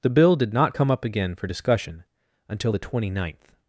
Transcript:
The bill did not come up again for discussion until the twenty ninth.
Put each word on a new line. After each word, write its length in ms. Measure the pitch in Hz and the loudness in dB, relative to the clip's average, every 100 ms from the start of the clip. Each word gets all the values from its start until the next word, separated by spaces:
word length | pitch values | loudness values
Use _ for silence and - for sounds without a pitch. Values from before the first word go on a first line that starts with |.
The 80 | 127 | 2
bill 260 | 123 170 | 4 6
did 160 | 165 117 | 4 0
not 220 | 113 156 | 2 0
come 200 | - 139 | 2 0
up 140 | 131 | 0
again 300 | 117 104 92 | -2 -2 -4
for 120 | 90 92 | -4 -8
discussion 580 | 85 - 117 - 82 - _ _ _ - | -4 0 0 0 -16 -20 _ _ _ -12
until 220 | 107 113 | -4 -2
the 100 | 101 | -2
twenty 320 | - 120 101 | -4 -4 -4
ninth. 440 | 95 87 - _ _ | -4 -6 -8 _ _